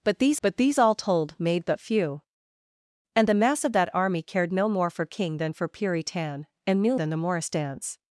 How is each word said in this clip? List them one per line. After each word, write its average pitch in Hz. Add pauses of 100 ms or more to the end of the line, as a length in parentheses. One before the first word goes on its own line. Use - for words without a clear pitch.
But 202
these 277
but 202
these 277
all 220
told 165
made 170
but 156
few 160 (960)
and 220
the 214
mass 247
of 233
that 180
army 180
cared 175
no 196
more 185
for 165
King 160
than 160
for 165
Puri 175
tan 151 (180)
and 190
knew 240
than 160
the 160
morris 170
dance. 143 (220)